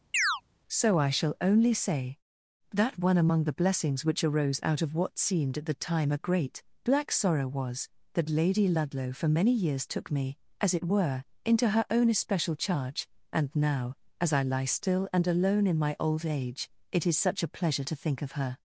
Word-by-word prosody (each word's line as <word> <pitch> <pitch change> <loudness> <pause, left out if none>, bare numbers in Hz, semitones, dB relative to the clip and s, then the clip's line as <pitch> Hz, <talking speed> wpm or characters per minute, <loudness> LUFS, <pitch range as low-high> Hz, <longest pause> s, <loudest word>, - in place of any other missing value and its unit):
So 215 -8 +3
I 140 -2 +2
shall 150 +2 +1
only 220 +6 +5
say, 140 - -2 0.5
that 210 +1 0
one 180 0 +3
among 165 -1 +4
the 150 -1 -1
blessings 155 -4 +1
which 155 +1 0
arose 150 -3 +1
out 155 0 0
of 160 -2 -2
what 180 +3 -2
seemed 150 -9 +1
at 150 - -5
the 155 - -1
time 155 0 -1
a 145 - +1
great, 175 -3 -2 0.2
black 285 +4 +1
sorrow 155 -9 +2
was, 130 -1 -4 0.3
that 165 -2 0
Lady 185 +7 +2
Ludlow 140 -7 -1
for 155 +4 -2
many 170 +10 +4
years 155 - 0
took - - -6
me, 135 -1 -2 0.2
as 195 -3 +3
it 175 0 -2
were, 170 -10 +1 0.2
into 230 -1 +4
her 225 +1 +2
own 235 +1 +4
especial 195 -7 +1
charge; 145 -5 -2 0.3
and 150 -3 -1
now, 140 -4 0 0.3
as 170 -3 +1
I 140 -1 +3
lie 130 0 -1
still 185 +7 0
and 180 -1 +2
alone 195 +4 +3
in 165 -4 +1
my 150 -1 0
old 155 +1 -1
age, 135 -5 -4 0.2
it 175 -2 0
is 165 -2 +3
such 185 -2 +1
a 165 - -1
pleasure 150 -5 -2
to 155 +3 -4
think 150 -2 -3
of 140 -1 -6
her! 130 -3 -4
160 Hz, 195 wpm, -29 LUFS, 140-185 Hz, 0.5 s, only